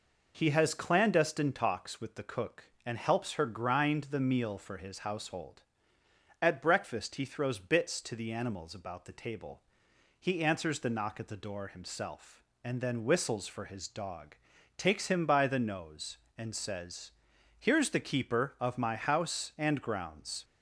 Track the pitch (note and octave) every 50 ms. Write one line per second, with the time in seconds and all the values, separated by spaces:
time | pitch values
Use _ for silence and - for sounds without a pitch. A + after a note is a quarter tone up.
0 | _ _ _ _ _ _ _ - E3 D#3 C#3 D#3+ D#3 C3+ - - - - E3+ F#3
1 | A3 A3 F3 E3 D3+ - - - D3 C#3+ B2+ - A#2+ G#2+ F2+ F2+ - - - -
2 | A#2 G#2+ _ - G#2 - - - A2+ - _ - - _ _ _ _ A#2+ A#2 A2
3 | - - D#3+ F#3+ - - - - D3+ B2 G2+ G#2+ A#2 B2 B2 C#3+ D3 D3 D3+ D3+
4 | C#3 C#3 D3 C#3 C3 C3 C3 B2 A#2+ G#2+ G2+ F#2+ - - G2+ F2 F#2 F#2+ F#2 -
5 | - G#2+ G#2+ G#2+ - - - F2+ D#2 C2 - - _ _ _ _ _ _ _ _
6 | _ _ _ _ _ _ - _ D#3+ E3+ E3 - - D#3+ F3 G3 - - B2+ G#2+
7 | - - - - C3+ - - - D3 C3+ B2 G2 F#2 - D#3 E3+ E3 - - -
8 | - - B2 A2+ A2+ A2+ A2+ A#2 B2 A#2+ G#2+ F2 D#2+ E2+ - G2 F2 F#2 F2+ F2+
9 | _ - F#2 - - A#2+ A2+ F2 E2+ D2 C#2 - _ _ _ _ _ _ _ _
10 | _ _ _ _ - F3 F#3+ E3 D#3+ D3+ E3 - - E3 C#3+ - - B2 A#2 A2
11 | G#2 G#2+ - - A2 - A2 F#2+ - G#2+ G2+ G2+ G2 F#2+ - F#2 F2+ - - -
12 | A2 F2 - - - - - - _ _ _ _ - B2 B2 B2 B2 B2 A#2+ A#2+
13 | G#2+ A#2+ E3 F3+ - - A#2+ G#2 - - - - G2 - G2 G2 - - _ -
14 | G2+ G2 F2 D#2+ D2+ D2+ - _ _ _ _ - _ _ _ - - F3+ F#3+ -
15 | - - F#3+ F3 E3 D3 D3 C#3+ C#3 C3 C3+ C3 A#2+ G#2+ G2 F#2 E2+ D#2 D#2 D2+
16 | - - - _ _ _ _ - A2+ A2+ G#2 - - G#2+ G2 F2+ F2 F2 F2 -
17 | - - _ _ _ _ _ _ _ _ _ _ - G#3 C#4 D#4+ C4+ - - D3+
18 | - - - C3+ A#2 - A#2+ A#2 A#2+ - - _ B2 B2 - - A#2+ A2+ A2+ A2
19 | - - C#3+ D#3+ F3 D3+ - - - - _ - D3+ D3+ D3+ B2+ - A#2+ G#2+ F#2+
20 | F2 D#2+ D#2 D#2 - - - - - _ _ _